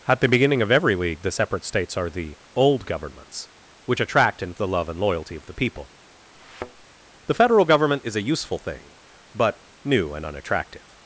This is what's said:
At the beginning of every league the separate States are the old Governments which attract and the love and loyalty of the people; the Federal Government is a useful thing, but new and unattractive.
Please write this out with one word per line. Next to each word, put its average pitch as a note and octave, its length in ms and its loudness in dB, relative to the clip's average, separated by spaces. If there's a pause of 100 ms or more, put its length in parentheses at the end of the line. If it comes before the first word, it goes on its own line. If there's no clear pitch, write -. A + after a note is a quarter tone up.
At B2+ 120 2
the C3+ 100 2
beginning B2+ 340 4
of G#2 80 0
every C3+ 240 4
league E2+ 260 -4
the F#2 100 -2
separate G2+ 320 -4
States - 320 -4
are F2+ 140 -4
the D#2 280 -8 (180)
old C3 300 2
Governments - 640 -12 (360)
which B2 140 -2
attract A#2+ 420 2
and F2+ 140 -8
the G2+ 120 -4
love F2 200 -2
and E2+ 120 -8
loyalty F2 360 -2
of D2 100 -14
the F2 80 -16
people; A2+ 380 -6 (1300)
the G3 80 0
Federal A3+ 300 6
Government D3+ 400 4
is A2 100 -6
a G#2 80 0
useful A#2+ 360 -4
thing, - 340 -10 (420)
but G#2+ 320 0 (160)
new F#2+ 320 0
and D#2 100 -8
unattractive. D#2 680 -6 (100)